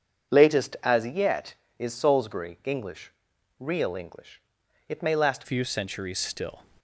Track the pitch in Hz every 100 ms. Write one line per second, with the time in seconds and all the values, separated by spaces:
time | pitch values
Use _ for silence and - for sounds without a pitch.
0 | _ _ _ 143 151 147 - - 123 120
1 | 113 170 196 82 - - _ _ 120 -
2 | 151 139 110 101 85 85 135 135 101 82
3 | - _ _ _ _ _ 135 175 110 90
4 | 87 - - - _ _ _ _ _ 151
5 | 165 156 147 131 - 127 123 - 98 -
6 | 95 92 - - 85 - _ _